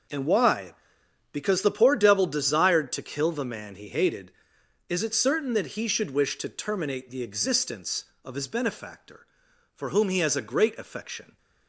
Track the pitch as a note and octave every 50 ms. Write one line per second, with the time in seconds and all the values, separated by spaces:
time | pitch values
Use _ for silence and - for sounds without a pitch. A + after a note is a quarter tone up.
0 | _ _ D3 C#3+ C3+ D3 F#3 A3+ B3+ G#3+ C3+ G#2 F#2+ F2 - _ _ _ _ _
1 | _ _ _ _ _ _ - C#3+ C#3 - F#3+ F3+ - G#3 G3 - A3 C4 C#4 G#3+
2 | G3 G#3 G3+ F#3+ F#3+ D#3+ C#3 D3+ B2+ - D3 D#3 F3 F#3+ F3+ D#3+ C#3+ B2 - -
3 | - - - D3 D3+ E3+ E3 D3 C3+ B2 A#2 G#2+ G#2+ G#2 G2 G2 G#2 F#2+ - D3
4 | F#3 E3+ A#2+ G2+ F#2 F#2 _ _ _ _ _ _ _ _ _ _ _ _ F3+ E3+
5 | G#3 A3 - - - C4 D4+ D#4+ D4 C4 A#3 G#3+ E3+ C3+ - G#3 A#3 G#3+ - -
6 | G#3+ D3+ C3 C#3+ C#3+ C3+ - - - C#3 - - - - G#3+ G3 D#3+ C#3 C3+ C3
7 | B2+ - B2+ C3 B2 G#2+ G2+ G2 - B3+ B3+ - - - A#2 G2 F2 - - -
8 | - _ _ _ _ - A#2+ C#3 C3+ B2 - A#3 B3+ A3 - - - F2+ - -
9 | _ - D2+ - - _ _ _ _ _ _ _ _ _ _ - C#3+ B2 C3+ G3+
10 | A3 F#3+ F#3 F#3 E3 D3+ - C#3 A2 G2+ A#2 D#3+ G#3+ A#3 - - G2+ - - G2
11 | - - - - - - _ _ _ _ _ _ _